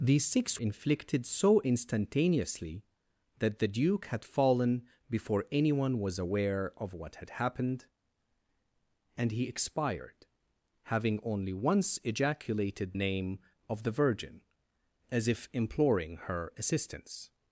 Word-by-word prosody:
These 140 +2 +5
six 240 - +3
inflicted 120 +4 -1
so 205 +9 +6
instantaneously, 120 - 0 0.6
that 110 -1 -1
the 110 - +3
duke 160 - +1
had 115 -2 -5
fallen 125 -3 +3 0.2
before 105 -2 -1
anyone 140 -4 +2
was 95 -2 -2
aware 95 +1 -1
of 100 -5 -7
what 80 -3 -12
had - - -14
happened, 125 +1 -3 1.3
and 120 -1 +1
he 120 +4 -2
expired, 125 - -2 0.6
having 110 -2 0
only 100 -4 -3
once 195 - +3
ejaculated 110 -6 -2
name 95 -1 -2 0.3
of 110 -1 -5
the 115 - -1
Virgin, 125 -1 0 0.7
as 120 -3 +1
if 120 -2 0
imploring 110 - +1
her 85 -3 -4
assistance. - - -2
115 Hz, 115 wpm, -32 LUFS, 100-135 Hz, 1.3 s, so